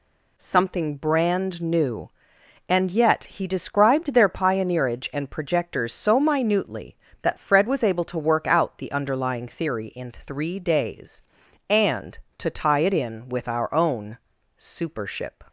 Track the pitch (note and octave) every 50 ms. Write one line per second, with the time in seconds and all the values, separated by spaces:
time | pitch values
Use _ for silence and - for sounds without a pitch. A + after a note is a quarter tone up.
0 | _ _ _ _ _ _ _ _ - - - F#3 F#3+ F#3 - F3+ D#3+ D3+ D3 C#3
1 | - D#3 D#3 D#3+ E3+ F3 F3+ F#3 F#3+ F#3+ E3+ E3+ E3+ E3 E3 E3+ D3+ B2+ A#2 F#2
2 | D#2+ - _ _ _ _ _ _ _ _ _ _ _ - F3+ F#3 F#3+ F3+ F3 A3
3 | A#3+ G#3+ D3+ - - - - - F#3+ E3+ F#3+ F3+ - - - G3+ G#3 A3 C4+ D#4
4 | F4 - A3+ B3 G#3+ F#3 - - F#3+ F#3 F#3+ G3 F#3+ F3+ F3 E3 C#3 B2 A#2+ B2+
5 | - - - C#3+ C#3+ C3+ - - D3 - F3 F3 F3 _ - C#3+ A#2 A#2 - -
6 | - G#3+ A3 C4+ D4 D4+ D4 C#4 B3 G#3+ G#3 G3 - - G#2 G#2+ C#2+ B1 - _
7 | _ _ - _ - - - - - - G3 F#3+ G3+ A3 C4+ C4 A#3+ G3+ F3+ F3
8 | E3 - - E3 D3 D#3 D#3+ D#3 - C#3 D3 E3+ B2+ - _ - C#3 - - C#3+
9 | C#3+ C3+ C3+ C3 C3 B2+ B2+ A#2+ A#2+ A#2+ - - E3 D3+ B2+ A2+ A2 A2 _ B2
10 | B2+ B2 - - - - C#3 C#3 D3+ E3 F3+ G3 F3 F3 D#3+ D3 B2 G#2 - -
11 | - - - - _ _ _ _ _ _ _ _ _ - G3+ A3 G#3+ E3+ B2+ G2+
12 | C#2+ E2+ - - - _ _ - - - - - - D3+ D3 C#3+ D#3 G3 G3+ E3
13 | B2+ A2+ A2+ A2 A#2+ B2+ B2 B2 - B2 A#2 A#2+ A#2 - - D#3 F3 D#3+ C3 A2
14 | G#2 G#2 A2 - _ _ _ _ _ _ _ _ - - - - E3+ D#3+ _ -
15 | G2+ F#2+ - - - - _ _ - -